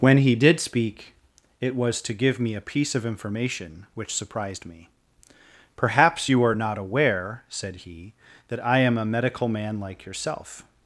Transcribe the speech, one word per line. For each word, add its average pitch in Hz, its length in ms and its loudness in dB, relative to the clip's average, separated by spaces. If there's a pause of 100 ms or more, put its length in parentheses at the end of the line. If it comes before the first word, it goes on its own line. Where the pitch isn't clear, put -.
When 135 160 8
he 135 160 6
did 127 260 6
speak - 540 -4 (460)
it 127 160 -2
was 120 260 -2
to - 120 -8
give 123 260 0
me 113 160 -2
a 101 40 -8
piece - 360 -4
of 117 100 -2
information 104 880 -6
which - 220 -8
surprised 101 500 -8
me. 85 240 -18 (880)
"Perhaps 135 540 4
you 127 160 4
are 117 100 2
not 107 240 -4
aware," 104 720 -2
said 95 280 -10
he, 87 360 -18 (360)
"that 117 140 -8
I 120 180 4
am 120 180 4
a 110 80 -2
medical 117 420 0
man 107 300 -4
like 95 260 -10
yourself?" - 600 -10 (180)